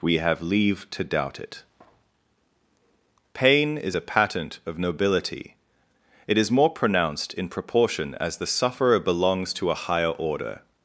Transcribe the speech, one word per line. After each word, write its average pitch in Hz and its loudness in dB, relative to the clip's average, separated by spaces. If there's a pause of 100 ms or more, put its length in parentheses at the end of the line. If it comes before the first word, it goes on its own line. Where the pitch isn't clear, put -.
We 85 2
have 80 0
leave 98 0
to - -6
doubt 71 -4
it. - -16 (1700)
Pain 147 4
is 90 -4
a 85 0
patent - 0
of 82 -6
nobility; 90 0 (720)
it 107 4
is 107 2
more 143 4
pronounced 90 0
in 92 -6
proportion 92 0
as 82 -4
the 90 -6
sufferer 123 2
belongs 92 0
to 87 -2
a 80 0
higher 85 -2
order. 71 -6 (240)